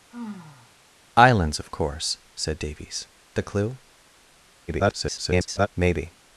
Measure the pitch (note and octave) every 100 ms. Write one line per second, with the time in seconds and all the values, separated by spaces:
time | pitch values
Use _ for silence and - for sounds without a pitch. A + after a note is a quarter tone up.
0 | _ A#3+ A3 F#3+ D#3+ C3+ - _ _ _
1 | _ - B2 A2+ D#2+ - - - D#2 D2
2 | - - _ - - D#2 D2+ D2 D#2+ -
3 | - _ _ - - G2+ G#2+ C3 _ _
4 | _ _ _ _ _ _ - D#2+ G2+ -
5 | - - - F#2 - - G2+ - F2+ E2
6 | D#2 _ _